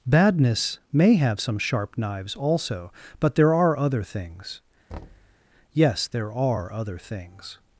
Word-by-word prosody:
Badness 150 - +3
may 185 +11 +6
have 120 - 0
some 110 -5 -3
sharp 100 0 -3
knives 100 -3 -6
also, 140 - -3 0.3
but 155 -2 0
there 155 0 +6
are 165 -2 +3
other 135 -5 -1
things. 90 -1 -12 1.1
Yes, 155 -5 +2
there 110 -4 -6
are 125 -4 -2
other 105 -5 -8
things. 95 -2 -14
120 Hz, 130 wpm, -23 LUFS, 100-155 Hz, 1.1 s, may